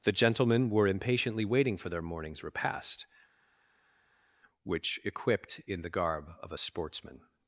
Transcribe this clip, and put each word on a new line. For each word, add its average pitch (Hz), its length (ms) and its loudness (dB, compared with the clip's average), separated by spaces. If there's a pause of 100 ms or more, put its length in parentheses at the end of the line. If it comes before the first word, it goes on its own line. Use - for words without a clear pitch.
The 110 80 4
gentlemen 117 600 4
were 104 160 6
impatiently 110 580 0
waiting 120 320 2
for 87 120 -8
their 85 120 -2
morning's 80 420 -6
repast, - 600 -4 (1600)
which - 400 -2
equipped - 560 -2
in 92 200 -6
the 87 80 -8
garb 82 400 -2 (140)
of - 100 -12
a 78 60 -6
sportsman. - 680 -6 (260)